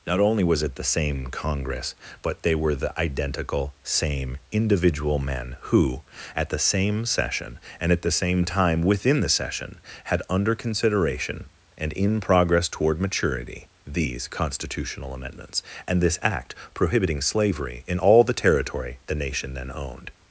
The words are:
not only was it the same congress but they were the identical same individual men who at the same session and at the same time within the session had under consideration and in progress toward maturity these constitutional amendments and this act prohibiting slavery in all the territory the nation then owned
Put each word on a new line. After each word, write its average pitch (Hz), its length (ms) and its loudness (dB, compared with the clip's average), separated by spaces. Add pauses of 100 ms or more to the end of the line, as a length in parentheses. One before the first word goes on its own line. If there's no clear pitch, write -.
not 87 120 0
only 107 240 4
was 82 200 4
it 71 120 -2
the 73 80 -8
same 71 440 -2
congress 65 640 -4 (280)
but 80 200 -4
they 82 140 2
were 78 180 2
the 71 260 -4
identical 71 840 -4
same 67 540 -2 (140)
individual 85 680 2
men 64 420 -6
who 69 400 2 (340)
at 78 140 -2
the 78 100 -4
same 104 460 0
session - 540 -4 (200)
and 85 120 2
at 85 100 4
the 85 100 0
same 90 320 2
time 87 380 2
within 104 380 2
the 87 100 0
session - 500 -4 (260)
had - 220 -2
under 101 280 2
consideration 104 920 -2 (280)
and 78 160 -4
in 107 260 2
progress 87 480 4
toward 78 320 0
maturity 69 680 -4 (160)
these 69 420 -4
constitutional 71 880 -6
amendments - 480 -8 (260)
and 92 140 2
this 85 220 4
act - 320 -2 (180)
prohibiting 87 480 2
slavery 73 680 0
in 87 120 -2
all 107 240 10
the 107 100 2
territory 67 760 0
the 78 80 -2
nation 65 380 -4
then 65 180 -8
owned 67 400 -10 (200)